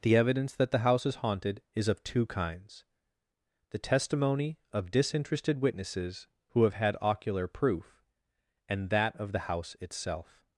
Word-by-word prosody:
The 115 -1 +6
evidence 130 +3 +4
that 130 -2 +2
the 135 - +4
house 125 +2 +4
is 135 -2 +1
haunted 100 -3 -2
is 110 0 -1
of 110 - +1
two 120 -2 +1
kinds; 90 -1 -6 0.8
the - - -5
testimony 140 +2 +1 0.2
of 105 -4 -2
disinterested 145 - +1
witnesses 95 -7 -2 0.2
who 120 - +4
have 110 -3 +6
had 105 0 +1
ocular 105 -3 0
proof, - - -1 0.7
and 100 -1 -3
that 110 +1 +3
of 105 -1 -6
the - - -3
house 85 -1 -4
itself. - - -7
110 Hz, 155 wpm, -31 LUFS, 100-135 Hz, 0.8 s, The